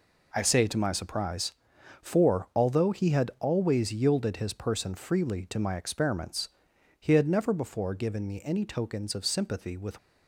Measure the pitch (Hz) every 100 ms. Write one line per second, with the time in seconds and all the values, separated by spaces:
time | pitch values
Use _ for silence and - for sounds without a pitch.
0 | _ _ _ 110 104 135 110 110 101 95
1 | 95 107 95 87 - _ _ _ - -
2 | - 170 160 92 - 117 123 143 190 196
3 | 180 147 123 - 131 175 180 131 104 107
4 | 135 143 113 95 107 - - 110 98 92
5 | - 185 156 95 92 110 101 90 - -
6 | 151 92 82 - - _ _ _ _ _
7 | - 156 147 190 226 185 123 - 92 95
8 | 113 104 101 98 139 185 208 - 113 107
9 | 104 101 - - 202 98 90 90 101 -
10 | _ _